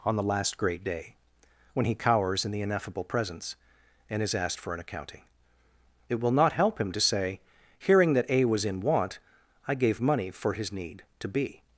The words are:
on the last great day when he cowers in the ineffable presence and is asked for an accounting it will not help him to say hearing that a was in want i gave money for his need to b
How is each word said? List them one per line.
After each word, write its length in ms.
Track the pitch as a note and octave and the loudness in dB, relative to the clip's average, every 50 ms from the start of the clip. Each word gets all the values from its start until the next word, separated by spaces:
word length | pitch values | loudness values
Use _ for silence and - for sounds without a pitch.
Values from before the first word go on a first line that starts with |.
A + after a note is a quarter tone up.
| - | -2
on 120 | G#2+ A2 | 0 0
the 80 | G#2 G2+ | 0 0
last 340 | G2+ G2+ G2+ G2 - - | 0 0 0 -2 -4 -4
great 260 | - G#2+ F#2 F2 F2 F#2+ | -2 -2 -2 -2 -4 -6
day 320 | F#2+ F2 D#2+ - - - _ _ _ _ _ _ _ _ _ _ _ _ | -6 -6 -6 -8 -14 -20 _ _ _ _ _ _ _ _ _ _ _ _
when 120 | C3+ A#2 | -2 0
he 100 | G#2+ A2 | 0 -2
cowers 500 | - - A#2+ A#2 G#2+ F#2+ F#2 G2 F#2+ - | 0 2 4 4 4 2 0 -2 -2 -2
in 60 | G#2 | -4
the 100 | G#2 G#2 | -4 -4
ineffable 420 | G2+ G2+ G#2 G2 - - F#2 G2 F2+ | -4 -4 -4 -4 -6 -6 -8 -8 -6
presence 520 | - - A#2+ A2 F2+ E2+ - - - - _ _ _ _ _ _ _ _ _ _ _ | -2 -2 -2 -2 -2 -8 -12 -12 -14 -14 _ _ _ _ _ _ _ _ _ _ _
and 120 | G#2+ G#2+ | -4 -2
is 140 | A2 G2+ - | -2 -2 -2
asked 240 | G2 F2+ F2+ - - | -2 -2 -2 -4 -6
for 140 | - F#2 F2 | -6 -8 -8
an 60 | E2+ | -8
accounting 420 | E2 - - E2 C#2+ - - - - _ _ _ _ _ _ _ _ _ _ _ _ _ _ _ _ _ | -8 -10 -10 -10 -10 -12 -18 -20 -20 _ _ _ _ _ _ _ _ _ _ _ _ _ _ _ _ _
it 80 | B2 A2+ | -4 0
will 120 | A#2+ A#2+ | 0 2
not 200 | B2+ C#3 D#3+ D#3 | 4 4 4 4
help 300 | - - F3+ A3 - - | 4 2 0 0 2 -2
him 100 | G#2+ F#2+ | -4 -4
to 80 | F2 G#2+ | -2 0
say 400 | - - - G2+ F#2+ F#2 F#2+ - _ _ _ _ _ _ _ _ | 0 0 0 0 -2 -2 -4 -8 _ _ _ _ _ _ _ _
hearing 360 | - - F#3+ F#3+ F3+ E3 C#3+ | 4 6 6 8 8 6 4
that 160 | B2+ A#2+ - | 2 2 4
a 140 | C3 C3 C3 | 4 4 4
was 200 | A#2 A2 G#2 G2 | 4 2 2 0
in 160 | G#2+ F#2+ F#2+ | -2 -2 -2
want 380 | F#2+ C3+ D#3+ B2 F#2 G2 - - _ _ _ _ _ _ _ _ _ | 0 0 2 2 0 -2 -4 -14 _ _ _ _ _ _ _ _ _
i 80 | - C#3 | -6 0
gave 260 | B2+ B2+ A2+ G#2 F#2+ | 2 2 2 2 2
money 300 | A#2+ C#3 D3+ B2 F#2+ F#2 | 2 2 2 2 -2 -4
for 240 | F#2 - - G#2+ G2 | -8 -2 -2 -2 -2
his 180 | - G#2+ F#2+ | -2 -6 -6
need 300 | G2+ G2 F2+ D#2+ - G2 - _ _ _ | -6 -8 -8 -8 -12 -16 -20 _ _ _
to 100 | - G2+ | -10 -4
b 320 | G2 C#3 C#3 E2 - - _ _ _ | -2 -2 -2 -2 -8 -16 _ _ _